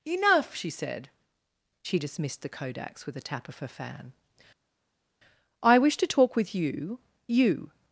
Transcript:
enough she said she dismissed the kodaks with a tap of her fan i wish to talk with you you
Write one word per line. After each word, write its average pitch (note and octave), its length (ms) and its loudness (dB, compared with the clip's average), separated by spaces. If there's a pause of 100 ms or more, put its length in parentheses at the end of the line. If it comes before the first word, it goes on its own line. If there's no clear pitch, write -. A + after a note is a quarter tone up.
enough F4+ 480 2
she E3 160 -6
said C3 400 -8 (720)
she - 180 -2
dismissed C#3+ 420 -6
the D3+ 60 -10
kodaks - 580 -10
with C3+ 120 -10
a B2 40 -12
tap - 280 -10
of - 80 -18
her C3+ 100 -10
fan C3 460 -14 (1500)
i A#3+ 160 8
wish C#4+ 180 4
to E4+ 120 0
talk - 280 4
with A3 180 -2
you F3 460 -4 (260)
you A#3 460 2 (200)